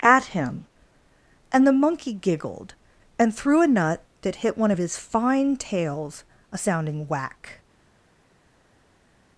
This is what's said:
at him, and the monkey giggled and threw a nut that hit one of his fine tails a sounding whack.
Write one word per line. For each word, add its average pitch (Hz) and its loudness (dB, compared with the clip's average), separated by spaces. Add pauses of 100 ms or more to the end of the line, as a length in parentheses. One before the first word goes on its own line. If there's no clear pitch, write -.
at 254 6
him, - -6 (840)
and 269 6
the 277 6
monkey 277 0
giggled 160 -4 (440)
and 226 2
threw 294 2
a 339 6
nut 170 2 (180)
that 190 -4
hit - -2
one 220 2
of 190 0
his 175 -4
fine 269 0
tails 156 -6 (280)
a 190 -10
sounding 151 -4
whack. - -8 (1800)